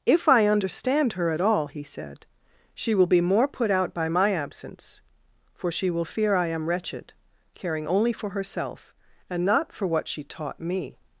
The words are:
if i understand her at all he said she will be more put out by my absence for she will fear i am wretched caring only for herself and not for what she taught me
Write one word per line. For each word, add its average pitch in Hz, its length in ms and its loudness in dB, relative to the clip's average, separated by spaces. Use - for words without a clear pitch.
if 302 200 4
i 233 200 6
understand 214 640 0
her 175 160 0
at 160 120 -2
all 180 260 2
he 147 160 -10
said 143 420 -12
she - 220 -2
will 185 100 6
be 175 160 4
more 196 260 4
put 233 220 -2
out 185 240 0
by 160 160 -2
my 185 240 2
absence - 680 -8
for - 180 -2
she 180 200 -2
will 165 140 -2
fear 214 280 0
i 180 140 2
am 160 200 -4
wretched 175 460 -6
caring 156 340 -6
only 214 240 2
for 214 200 -6
herself 180 600 -6
and 175 160 -2
not 233 260 2
for - 140 -4
what 165 220 0
she - 160 -8
taught - 360 -10
me 160 380 -6